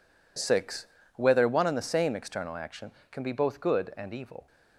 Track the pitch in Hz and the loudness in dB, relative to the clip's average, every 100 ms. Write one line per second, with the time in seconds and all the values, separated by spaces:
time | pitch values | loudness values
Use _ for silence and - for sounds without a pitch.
0 | _ _ _ - - 104 - - - _ | _ _ _ -8 2 2 2 -12 -14 _
1 | _ - 127 127 120 139 175 135 - 165 | _ 2 4 6 6 4 2 0 0 0
2 | 165 104 - 101 85 82 80 - 101 - | 0 -2 -6 -8 -6 -8 -10 -12 -16 -18
3 | _ - 131 123 143 - 180 110 95 - | _ -8 -6 0 -2 0 0 0 0 -8
4 | 101 117 127 - _ _ _ | -10 -10 -12 -16 _ _ _